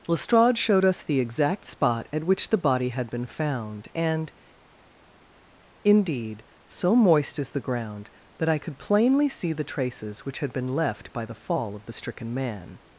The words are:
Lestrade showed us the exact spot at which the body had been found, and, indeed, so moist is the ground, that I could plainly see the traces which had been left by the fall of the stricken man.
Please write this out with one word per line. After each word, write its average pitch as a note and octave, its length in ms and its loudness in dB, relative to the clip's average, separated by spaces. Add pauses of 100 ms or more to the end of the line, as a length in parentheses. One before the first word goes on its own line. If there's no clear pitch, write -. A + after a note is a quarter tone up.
Lestrade A3+ 500 4
showed F#3+ 260 2
us F#3+ 200 2
the C#3+ 160 0
exact C#3+ 440 0
spot A#2 480 -2
at D#3 120 -2
which F3+ 260 0
the G#3+ 80 4
body B2+ 320 2
had A#2+ 180 -2
been B2 200 -6
found, A2+ 680 -4
and, D#3+ 380 -2 (1500)
indeed, C#3+ 580 2 (260)
so F#3 260 0
moist E3+ 440 4
is C3+ 120 -4
the C3+ 100 -4
ground, A2 480 -6 (300)
that D#3+ 100 0
I D#3 80 2
could D3 220 -8
plainly C4 500 2
see E3+ 240 -4
the D3+ 120 -2
traces B2 600 -4
which - 140 -6
had C3 160 -4
been B2+ 140 -2
left C3+ 440 -4
by A2+ 140 -6
the A2+ 80 -10
fall A#2 400 -4
of G#2 100 -14
the A#2+ 80 -10
stricken A2+ 420 -8
man. G#2+ 480 -6 (180)